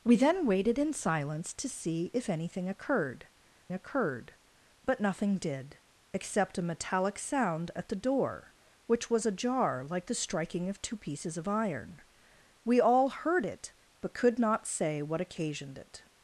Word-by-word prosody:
"We 240 +1 +9
then 315 +8 +5
waited 210 +6 +3
in 300 +1 +2
silence 155 - -1
to 275 - -4
see 170 -5 -3
if 245 +1 -1
anything 175 +3 -3
occurred 195 +9 -2 0.4
occurred; 185 +9 -3 0.5
but 260 -3 +2
nothing 200 -1 +1
did, 140 -5 -6 0.4
except 195 0 0
a - - 0
metallic 185 +3 -1
sound 175 - 0
at 175 - -7
the 225 - -3
door, 255 +6 -1 0.3
which 235 0 +1
was 230 0 +3
ajar, 225 - +1
like 180 +4 -4
the 240 - -2
striking 180 -5 -2
of 200 - -7
two 235 - -4
pieces 160 -2 -7
of 170 +3 -6
iron. 215 +1 -2 0.6
We 240 +1 +5
all 255 +4 +7
heard 335 +7 +1
it, - - -8 0.3
but - - -6
could 245 -1 +4
not 225 -1 +3
say 150 -5 0
what 160 +4 -2
occasioned 150 -6 -6
it. - - -16
195 Hz, 160 wpm, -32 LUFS, 170-240 Hz, 0.6 s, We